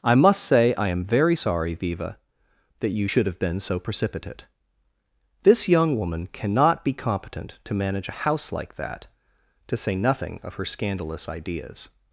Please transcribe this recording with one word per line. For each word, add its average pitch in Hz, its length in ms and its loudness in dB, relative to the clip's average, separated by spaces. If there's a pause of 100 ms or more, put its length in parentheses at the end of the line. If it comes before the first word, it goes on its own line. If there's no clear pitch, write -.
"I 120 120 4
must 180 280 8
say 120 320 6
I 98 140 0
am 90 160 0
very 143 300 4
sorry, 85 420 0
Viva, 85 460 -6 (600)
that 110 100 -2
you 104 180 -2
should 107 200 2
have 90 120 -4
been 90 220 -2
so 92 180 -4
precipitate! - 680 -6 (960)
This 226 240 6
young 165 300 2
woman 85 300 -4
cannot 131 560 0
be 135 100 0
competent - 720 -6
to - 80 -4
manage 98 340 -4
a - 40 -10 (140)
house 151 260 -2
like - 240 -8
that - 300 -10 (640)
to - 80 -2
say 104 180 -4
nothing 92 480 -4
of - 140 -14
her 95 100 -6
scandalous 87 600 -6
ideas. 82 640 -10 (220)